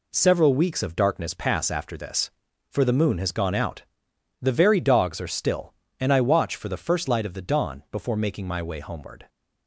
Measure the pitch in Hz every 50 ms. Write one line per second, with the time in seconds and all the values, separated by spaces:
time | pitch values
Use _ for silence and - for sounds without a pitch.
0 | _ _ - - - 185 180 175 160 147 131 131 175 180 - - 110 85 82 -
1 | 101 101 95 - 87 80 - - - 135 113 82 - - 82 73 - - 85 76
2 | - - - - - - _ _ _ _ _ _ _ _ - 143 135 123 123 135
3 | 165 151 104 87 95 90 - - 101 92 92 110 123 85 - - _ _ _ _
4 | _ _ _ _ _ _ _ _ 120 131 120 143 175 208 220 180 113 139 131 110
5 | 92 87 80 - 90 78 - - - 139 92 73 - - _ _ _ _ _ _
6 | 131 135 139 135 123 120 156 170 117 - - - - 101 90 - - - 175 170
7 | - 131 120 117 104 95 87 95 90 - 139 151 110 76 65 69 _ _ - 104
8 | - - 110 107 107 104 - - 95 90 90 87 85 82 82 76 - - 131 76
9 | 71 - 57 60 - _ _ _ _ _ _ _ _